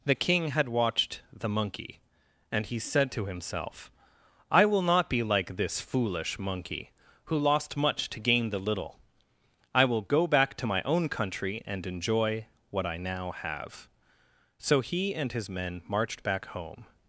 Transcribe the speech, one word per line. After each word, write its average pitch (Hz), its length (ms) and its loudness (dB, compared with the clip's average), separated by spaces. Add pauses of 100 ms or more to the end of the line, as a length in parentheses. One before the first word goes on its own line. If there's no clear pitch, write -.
The 143 120 2
king 175 340 0
had 143 180 2
watched 117 540 2 (100)
the - 180 -4
Monkey, 104 520 -2 (500)
and 107 140 -2
he 117 140 -4
said 139 320 0
to 107 140 -2
himself: - 680 -6 (580)
"I 175 160 6
will 208 160 2
not 175 280 4
be 120 120 0
like 101 360 2
this 92 220 -2
foolish 101 600 -2
Monkey, 92 520 -4 (340)
who 160 120 -2
lost 147 400 2
much 143 320 0
to - 100 -8
gain 117 300 2
the 101 100 -2
little. 98 400 -2 (760)
I 135 100 6
will 117 160 2
go 147 240 4
back 139 320 4
to 127 100 -2
my 95 180 2
own 160 260 0
country 98 560 -4
and 95 200 -4
enjoy 110 640 0 (220)
what 95 160 -2
I 82 100 -2
now 92 360 -4
have." - 580 -10 (680)
So 143 220 4
he 180 340 -2
and 135 180 -4
his 107 180 -4
men 90 360 -4
marched - 380 -2
back 95 220 -2
home. 87 400 -12 (220)